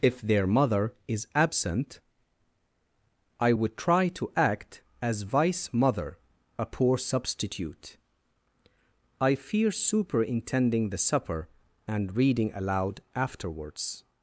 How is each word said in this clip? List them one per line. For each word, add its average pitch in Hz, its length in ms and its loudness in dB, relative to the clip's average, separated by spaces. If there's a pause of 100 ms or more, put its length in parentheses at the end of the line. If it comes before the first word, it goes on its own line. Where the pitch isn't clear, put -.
If 127 200 2
their 104 260 2
mother 110 460 2 (140)
is 110 280 -4
absent, 143 640 0 (1400)
I 120 140 4
would 110 260 0
try 180 320 2
to - 280 -6
act 120 440 0 (200)
as 113 220 -2
vice 147 500 -2
mother 117 460 0 (380)
a 98 80 -4
poor 127 320 2
substitute, - 1000 -6 (1200)
I 135 140 4
fear 214 360 0
superintending 117 1160 0
the 90 80 -6
supper 82 520 -2 (380)
and 104 280 -4
reading 117 380 2
aloud 95 480 -2 (140)
afterwards. - 880 -8 (200)